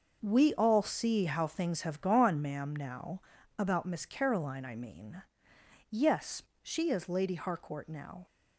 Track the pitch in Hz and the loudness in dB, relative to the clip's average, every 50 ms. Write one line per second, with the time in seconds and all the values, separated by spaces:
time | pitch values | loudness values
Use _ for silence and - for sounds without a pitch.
0 | _ _ _ _ - 202 208 254 294 302 - - 214 226 220 214 196 - - - | _ _ _ _ -2 2 6 6 6 6 4 4 4 6 6 6 4 2 -4 -2
1 | - 226 226 214 185 160 139 165 165 156 - - 180 170 170 - - 170 147 - | 0 2 2 2 2 0 0 0 -2 -2 -2 -4 -2 -2 -2 -2 -4 -6 -6 -2
2 | - 185 208 247 247 208 165 147 147 143 143 143 143 143 147 147 143 127 127 127 | 0 4 6 6 6 6 4 0 -2 -4 -4 -4 -6 -6 -6 -6 -6 -6 -8 -8
3 | - - 185 185 _ - - - - _ _ - 202 185 185 170 - 185 180 160 | -8 -10 -10 -10 _ -20 -20 -20 -20 _ _ -2 0 2 2 0 0 -2 -6 -6
4 | - _ - - 277 269 240 180 151 139 131 135 131 127 117 113 123 113 - 80 | -8 _ -4 0 2 2 2 2 0 -2 -4 -6 -8 -8 -8 -8 -8 -10 -12 -14
5 | 107 107 - 190 - _ _ _ _ _ - - - - - - _ _ 214 220 | -14 -12 -14 -14 -16 _ _ _ _ _ -20 -20 -20 -20 -20 -20 _ _ -2 2
6 | 277 311 214 139 - - - - - _ _ _ _ - - - 330 339 247 180 | 4 4 2 2 -2 -10 -12 -12 -14 _ _ _ _ -6 -4 -2 0 0 0 -2
7 | - - 175 185 190 185 185 160 - 190 175 165 - - 156 147 - - 160 147 | -2 -2 0 0 0 0 -2 -4 -4 -4 -6 -6 -6 -10 -10 -10 -8 -10 -12 -12
8 | 139 - - 185 180 _ _ _ _ _ _ | -12 -12 -14 -16 -16 _ _ _ _ _ _